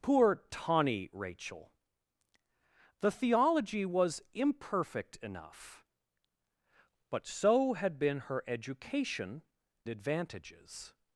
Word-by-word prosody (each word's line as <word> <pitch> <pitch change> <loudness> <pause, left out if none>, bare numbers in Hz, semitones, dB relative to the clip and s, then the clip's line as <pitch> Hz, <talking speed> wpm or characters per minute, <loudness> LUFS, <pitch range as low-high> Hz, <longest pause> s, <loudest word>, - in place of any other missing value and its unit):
Poor 245 -8 +5
"Tawny 140 - +1
Rachel!" 95 -3 -10 1.3
The 205 - +3
theology 235 -3 +3
was 180 -4 +1
imperfect 280 +5 -2
enough; - - -14 1.3
but - - -5
so 255 +6 +4
had 195 - -3
been 145 -1 +1
her 130 0 -5
education 135 - -5 0.4
advantages. 145 +10 -7
175 Hz, 80 wpm, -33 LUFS, -, 1.3 s, Poor